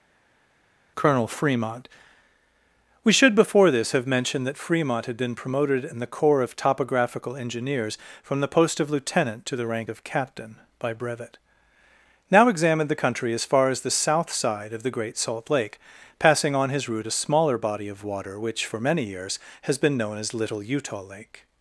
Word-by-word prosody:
Colonel 130 -7 +3
Fremont 120 -2 -2 1.1
(we 220 - +6
should 240 +4 +8
before 200 -4 +7
this 115 -4 0
have 135 -3 0
mentioned 130 +1 0
that 135 - -4
Fremont 145 -9 -1
had 125 -3 -7
been 125 -2 -3
promoted 135 +1 -1
in 120 -6 -11
the 120 - -5
corps 150 -3 +3
of 120 - -4
Topographical 130 -2 -1
Engineers 120 -2 -5 0.2
from 140 0 -4
the 140 - 0
post 165 0 +3
of 155 - -1
Lieutenant 125 -5 -1
to 135 - -4
the 120 -1 -4
rank 115 -1 -5
of 115 0 -11
Captain 130 -6 -6 0.2
by 120 -2 -5
brevet) 120 0 -10 0.9
now 215 +6 +9
examined 160 -7 +2
the 155 - 0
country 120 -3 -1
as 115 - -2
far 135 -2 +4
as 125 -1 -2
the 130 - -4
south 160 +4 +2
side 105 +1 -2
of 115 - -9
the 130 - -2
Great 115 -2 -6
Salt 115 +3 -3
Lake, 115 -8 -1 0.4
passing 155 -2 +5
on 135 0 +1
his 135 -3 -3
route 110 -1 -5
a - - -6
smaller 150 -3 +2
body 105 -2 -5
of 100 0 -13
water, 100 0 -8
which, 110 0 -3
for 115 - -7
many 150 +4 0
years, 95 -2 -6 0.2
has 145 -3 -1
been 145 -2 +2
known 105 -2 -4
as 105 +1 -5
Little 110 -2 -4
Utah 130 -4 -5
Lake. 95 +3 -19
125 Hz, 185 wpm, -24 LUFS, 115-145 Hz, 1.1 s, now